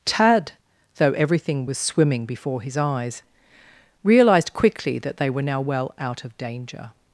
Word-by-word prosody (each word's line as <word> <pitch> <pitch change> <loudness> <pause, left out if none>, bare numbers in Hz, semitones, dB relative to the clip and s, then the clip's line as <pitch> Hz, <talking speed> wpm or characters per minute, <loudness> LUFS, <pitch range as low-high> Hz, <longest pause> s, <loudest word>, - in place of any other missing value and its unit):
Tad, 225 0 +3 0.4
though 150 -3 +3
everything 150 -3 -1
was 135 -1 -6
swimming 140 -8 +1
before 125 +1 -7
his 135 +3 -9
eyes, 130 -5 -3 0.8
realized 210 -6 +6
quickly 220 -2 0
that - - -8
they 140 -2 -1
were 140 +2 -3
now 140 -1 -2
well 135 -1 -4
out 125 +1 -7
of 120 -4 -15
danger. 120 -1 -11
140 Hz, 150 wpm, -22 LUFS, 125-160 Hz, 0.8 s, realized